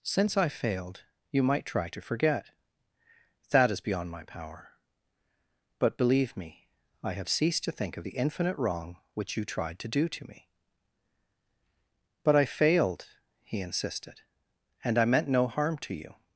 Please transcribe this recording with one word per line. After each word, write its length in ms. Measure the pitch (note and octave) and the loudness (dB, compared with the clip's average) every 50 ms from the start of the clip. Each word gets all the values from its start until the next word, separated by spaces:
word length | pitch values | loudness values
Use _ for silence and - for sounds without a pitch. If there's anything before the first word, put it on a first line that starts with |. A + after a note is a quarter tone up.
| _ | _
"Since 320 | - - G3 G#3 G#3 - | -2 0 2 2 2 2
I 140 | G3+ F3+ D3 | 2 0 0
failed, 540 | - - - A#2 G2 F#2 F2+ F#2 F#2 - - _ _ _ _ _ | -2 -2 -2 -2 -2 -2 -4 -8 -12 -14 -20 _ _ _ _ _
you 120 | - C3+ C3 | 2 2 4
might 220 | C3 C#3 D3 - | 4 2 0 -2
try 220 | - - G#2+ F2 E2+ | -2 -2 -2 -2 -2
to 120 | - - | -8 -12
forget." 540 | - - A#2+ A2+ - D#3 C#3+ G#2+ - - _ _ _ _ _ _ _ _ _ _ _ _ _ _ _ _ _ _ _ _ | -6 -6 -2 2 2 2 2 0 -4 -10 _ _ _ _ _ _ _ _ _ _ _ _ _ _ _ _ _ _ _ _
"That 180 | - C3+ B2+ A#2 | 6 6 6 6
is 120 | G#2 - | 2 -2
beyond 280 | - A2 F#2+ F2+ F2 E2+ | -2 -2 -2 -2 -2 -6
my 140 | E2+ E2 D#2+ | -8 -10 -12
power. 460 | - - E2+ D#2+ D#2 D#2+ D#2+ - - _ _ _ _ _ _ _ _ _ _ _ _ _ _ _ _ _ _ _ _ _ | -12 -12 -10 -10 -10 -12 -14 -18 -20 _ _ _ _ _ _ _ _ _ _ _ _ _ _ _ _ _ _ _ _ _
But 200 | _ B2+ A2+ - | _ 2 2 4
believe 380 | - B2+ B2 C3 C3+ C3 A#2+ - | 4 4 4 4 4 2 0 -4
me, 340 | G2+ E2+ E2 - _ _ _ _ _ _ _ _ _ - | -10 -10 -10 -14 _ _ _ _ _ _ _ _ _ -6
I 100 | G#2+ F2+ | -6 -4
have 160 | G2 F#2 - | -4 -4 -4
ceased 340 | - - D3+ E3+ E3 - - | 0 2 2 0 0 -2 -4
to 60 | - | -6
think 260 | - - G#2 F2+ - | -4 -4 -6 -4 -4
of 80 | F2 F2 | -8 -10
the 140 | F#2+ - | -6 -4
infinite 400 | C3 B2 D3+ - - F3 F3+ F#3 | -2 -2 -2 0 -2 -2 -2 -2
wrong 440 | - C3 G2 F2 E2+ E2 E2+ F2 - _ _ _ | -2 -2 -2 -2 -2 -6 -10 -14 -16 _ _ _
which 200 | A2 G2+ - - | -6 -6 -4 -4
you 80 | A2+ G#2 | -6 -6
tried 360 | - - - E2+ D#2+ E2+ - | -4 -4 -4 -4 -4 -6 -8
to 100 | - A2+ | -10 -2
do 180 | - C#3 D#3+ | 0 0 0
to 180 | E3+ - - - | 0 -4 -10 -14
me." 240 | - - - _ _ _ _ _ _ _ _ _ _ _ _ _ _ _ _ _ _ _ _ _ _ _ _ _ _ _ _ _ _ _ _ _ _ _ _ _ | -16 -18 -20 _ _ _ _ _ _ _ _ _ _ _ _ _ _ _ _ _ _ _ _ _ _ _ _ _ _ _ _ _ _ _ _ _ _ _ _ _
"But 140 | D3+ D3 | 4 6
I 80 | D3 | 6
failed," 680 | C#3+ - - - D3+ D#3 F3 F3+ B2+ F#2+ E2+ - - - - _ _ _ _ _ | 4 2 0 2 4 4 4 4 2 2 0 -6 -12 -20 -20 _ _ _ _ _
he 200 | _ - - G2+ | _ -6 -6 -6
insisted, 600 | F#2 F2+ F2+ - - F#2+ - - - - - - _ _ _ _ _ _ _ _ _ _ _ _ - | -4 -4 -6 -6 -6 -6 -6 -8 -12 -14 -20 -20 _ _ _ _ _ _ _ _ _ _ _ _ -4
"and 140 | B2 A2 A#2 | 0 2 4
I 80 | A2+ | 4
meant 220 | A#2 B2+ C#3+ D#3+ C#3+ | 4 4 2 2 2
no 180 | C3 B2+ B2+ | 2 2 2
harm 320 | A#2+ - D3 D3 D#3+ D#3+ C#3 | 2 0 -2 -2 -2 -2 -6
to 160 | - - G2 | -6 -6 -6
YOU." 200 | D#2 D2+ - - _ _ _ _ | -8 -8 -12 -16 _ _ _ _